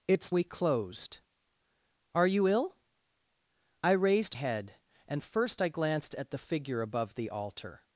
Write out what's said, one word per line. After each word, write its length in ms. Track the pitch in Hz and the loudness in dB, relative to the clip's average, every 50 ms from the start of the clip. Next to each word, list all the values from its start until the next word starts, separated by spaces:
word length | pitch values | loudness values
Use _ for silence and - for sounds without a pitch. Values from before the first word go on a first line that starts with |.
| _ | _
It's 240 | - 190 180 - - | 2 2 2 2 0
we 120 | 180 180 175 | 0 0 0
closed. 760 | _ - - 185 165 139 117 104 90 92 - - - - - _ _ _ _ _ _ _ _ _ _ _ _ _ _ _ _ _ _ - | _ -2 0 2 2 2 2 0 -4 -8 -12 -14 -14 -16 -20 _ _ _ _ _ _ _ _ _ _ _ _ _ _ _ _ _ _ 2
Are 120 | 170 180 | 2 4
you 200 | 185 190 202 196 | 4 4 4 4
ill?" 300 | 190 196 226 294 370 - _ _ _ _ _ _ _ _ _ _ _ _ _ _ _ _ _ _ _ _ _ - | 4 4 2 0 -2 -6 _ _ _ _ _ _ _ _ _ _ _ _ _ _ _ _ _ _ _ _ _ 2
I 80 | 175 | 2
raised 460 | 196 190 190 190 196 214 214 - | 4 4 4 4 4 2 2 -2
head; 440 | - 123 143 131 113 107 101 98 - _ _ _ _ _ _ | -6 -4 -2 -2 -2 -2 -4 -8 -16 _ _ _ _ _ _
and 160 | - 143 147 - | -6 -6 -6 -6
first 380 | - - 220 233 240 - - | -4 -2 -2 -2 -2 -2 -2
I 80 | 190 170 | -2 -2
glanced 440 | 156 170 156 156 156 151 - - - | 0 0 0 0 0 -2 -4 -6 -10
at 160 | - 139 _ | -10 -8 _
the 60 | - | -8
figure 440 | 120 - - 170 151 135 139 127 113 | -10 -4 -4 -4 -4 -2 -2 -2 -2
above 340 | 113 110 110 117 113 104 - | -2 -2 -2 -4 -4 -2 -4
the 140 | - 117 - | -6 -6 -6
altar. 540 | - 104 104 101 - - - 95 - - _ _ _ | -4 -6 -6 -8 -10 -12 -14 -14 -16 -16 _ _ _